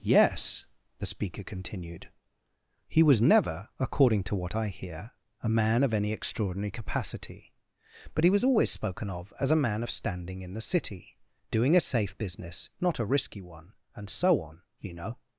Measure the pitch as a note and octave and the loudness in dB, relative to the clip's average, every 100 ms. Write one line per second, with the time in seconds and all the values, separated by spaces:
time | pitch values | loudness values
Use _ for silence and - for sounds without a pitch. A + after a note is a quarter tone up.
0 | G2 E3 G#3+ - - - - _ _ _ | 4 4 4 0 -4 -4 -12 _ _ _
1 | G2+ - G2 - F#2+ F#2 F2+ G2 E2+ E2+ | -6 -2 -6 -6 -8 -8 -6 -6 -8 -10
2 | - _ _ _ _ _ _ _ _ - | -14 _ _ _ _ _ _ _ _ 4
3 | D#3 A#2 B2 G#3+ A#2 D#2+ G2+ - - - | 6 6 6 4 2 -6 -10 -6 -4 4
4 | C3 G#2+ - G2 F2 A2 G#2+ - F2+ D#2+ | 4 4 0 -4 -2 -2 -4 -6 -10 -10
5 | G#2+ _ _ _ A2 A2+ A2 A#2+ C3+ A2 | -12 _ _ _ 0 2 4 2 2 0
6 | G#2 G#2+ - - G2 F2+ G#2 - - C3 | -2 -2 -2 0 -2 -2 -4 -4 -2 -2
7 | - G2+ - F#2 _ _ _ _ _ - | -2 -4 -8 -12 _ _ _ _ _ -18
8 | - - F3 G3 B3 A#3+ B2 - G2+ - | -6 2 4 4 4 4 2 0 -4 -4
9 | G2+ F2+ F2+ - C3 D#3 B2 G#2+ A#2 - | -6 -6 -10 -4 2 2 2 0 -2 -2
10 | - F2+ F2 F#2 F#2 G2+ - F3+ - F#2 | -2 -4 -6 -8 -6 -4 0 0 -2 -8
11 | - _ _ _ _ A2 B2 E3+ - A#2+ | -14 _ _ _ _ 0 4 2 2 0
12 | G2+ - G2 - E2 - - _ F3+ - | -2 -4 -6 -6 -6 -6 -8 _ -4 -2
13 | G#2 C#3 - G2+ F2 D#2+ E2 _ _ - | 0 0 0 -6 -14 -16 -18 _ _ -10
14 | G2+ - F#3 C3+ D2+ E2 _ _ F#2+ E2+ | -6 0 2 2 0 -14 _ _ -10 -6
15 | F2+ A#2+ _ | -8 -8 _